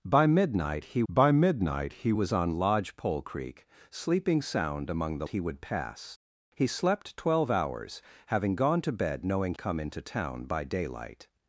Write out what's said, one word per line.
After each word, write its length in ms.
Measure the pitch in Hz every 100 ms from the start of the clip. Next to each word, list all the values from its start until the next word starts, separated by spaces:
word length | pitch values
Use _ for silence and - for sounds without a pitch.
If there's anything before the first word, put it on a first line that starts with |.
By 220 | - 139 156
midnight 560 | 165 190 101 73 76
he 180 | - 123 113
by 240 | 87 143
midnight 600 | 147 180 135 85 69 71
he 200 | - 113
was 200 | 107 95
on 240 | 101 87 82
Lodge 400 | 95 107 92 -
Pole 260 | - 76
Creek, 440 | - - 64 - _ - -
sleeping 500 | - - 180 185 160
sound 500 | - - 78 73 71
among 280 | 82 80 76
the 80 | 76
he 120 | 101
would 200 | 85 69
pass. 560 | - 101 60 - - - _ _ _
He 120 | - 131
slept 500 | - 180 202 - -
twelve 320 | 165 160 135
hours, 540 | 101 76 58 52 - - - -
having 280 | 107 98
gone 260 | 95 135 170
to 100 | 160
bed 320 | 113 85 69
knowing 300 | 92 98 92 -
come 240 | 104 82
into 220 | 76 82
town 440 | - 113 78 62 64
by 180 | 80
daylight. 640 | 71 92 76 62 57 - - _